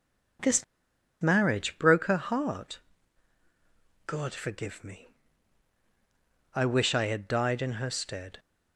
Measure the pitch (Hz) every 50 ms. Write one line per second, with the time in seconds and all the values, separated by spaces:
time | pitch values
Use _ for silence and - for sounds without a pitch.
0 | _ _ _ _ _ _ _ - - 262 240 - - _ _ _ _ _ _ _
1 | _ _ _ _ 165 160 175 208 214 165 110 101 - - - _ - 160 165 170
2 | - - 196 175 - - 233 262 294 254 110 92 101 _ - - _ _ _ _
3 | _ _ _ _ _ _ _ _ _ _ _ _ _ _ _ _ _ _ _ _
4 | _ - 156 151 147 131 - - - 127 107 - 113 101 - - - 101 98 -
5 | - - _ _ _ _ _ _ _ _ _ _ _ _ _ _ _ _ _ _
6 | _ _ _ _ _ _ _ _ _ _ - 135 127 127 120 131 117 - - 123
7 | 113 104 110 104 101 - 117 117 120 123 123 123 131 131 117 107 131 127 - -
8 | - - - 92 90 92 - - _ _ _ _ _ _ _